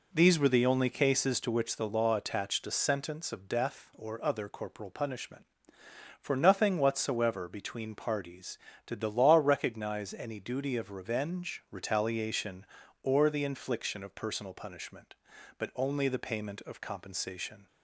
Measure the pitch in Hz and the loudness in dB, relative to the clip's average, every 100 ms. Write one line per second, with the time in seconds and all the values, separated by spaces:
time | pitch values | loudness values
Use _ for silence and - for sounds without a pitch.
0 | _ 151 180 165 139 123 127 131 127 - | _ 6 6 8 6 6 6 4 2 2
1 | 139 131 139 123 - 113 113 - 110 110 | 2 4 2 0 0 0 0 -2 -2 2
2 | 113 110 - 107 98 - 107 - - 139 | 2 2 0 -4 -2 -4 -4 -2 0 0
3 | 147 151 - 101 98 120 135 - - - | -2 -8 -8 -10 -4 -2 -2 -4 -20 -12
4 | 110 110 160 110 104 - 101 - 101 - | -8 -4 -2 -2 -6 -6 -8 -8 -12 -6
5 | 143 127 - - - _ - _ - - | -4 -4 -10 -16 -20 _ -20 _ -20 -20
6 | - - - 131 165 196 208 180 139 - | -20 -18 -2 6 6 6 2 4 2 2
7 | - 120 117 101 90 101 - 120 110 107 | -2 2 2 0 -8 -8 -10 -8 -8 -6
8 | - 107 87 90 92 - - - - 110 | -2 -2 -4 -12 -14 -14 -18 -20 -10 -4
9 | 110 107 139 165 139 143 135 110 107 104 | -2 4 8 8 6 4 2 -2 -4 -4
10 | 101 202 120 107 98 127 139 120 104 98 | -6 -8 -8 -8 -4 -4 -2 -2 -4 -8
11 | 92 120 151 180 175 - _ 98 - 107 | -2 -2 0 -4 -8 -10 _ -10 0 0
12 | 110 113 110 107 104 92 - - - _ | 2 -2 -2 -4 -6 -10 -16 -20 -20 _
13 | 139 139 151 147 143 135 - 120 - 101 | 0 4 4 2 -4 -4 -4 -4 -4 -8
14 | 98 - 110 - 101 90 101 90 - 92 | -10 -6 -6 -4 -8 -10 -12 -10 -12 -14
15 | - - _ - - _ 107 - 135 143 | -20 -20 _ -20 -20 _ -6 -2 -2 0
16 | 139 123 - 110 107 104 - 120 - 98 | 0 -2 -2 -4 -4 -10 -12 -12 -8 -8
17 | 101 92 - 92 - 104 98 _ | -8 -8 -8 -6 -10 -10 -20 _